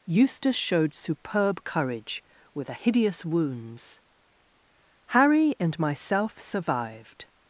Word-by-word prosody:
Eustace 260 +7 +3
showed 160 -8 +1
superb 200 +6 -2
courage 120 -5 -4 0.3
with 140 -2 -8
a - - -7
hideous 230 - +1
wounds. 130 -9 -4 1.1
Harry 295 +3 +5
and 170 -3 -2
myself 195 +8 -1
survived. 120 - -5
170 Hz, 95 wpm, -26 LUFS, 140-215 Hz, 1.1 s, Harry